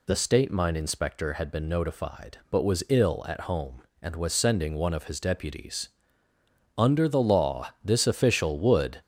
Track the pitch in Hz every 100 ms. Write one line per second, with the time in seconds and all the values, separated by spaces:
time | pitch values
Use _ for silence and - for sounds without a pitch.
0 | - 87 - 120 135 98 87 80 78 -
1 | 73 - 76 73 78 78 78 87 80 -
2 | 73 - - - _ 101 98 87 - 131
3 | 92 - - - - 87 69 65 _ _
4 | - 82 82 - 120 110 76 76 85 80
5 | - 80 92 90 76 - - - - _
6 | _ _ _ _ _ _ _ - 117 147
7 | 160 139 113 95 71 64 - _ 98 117
8 | - - 127 - 82 76 104 78 65 -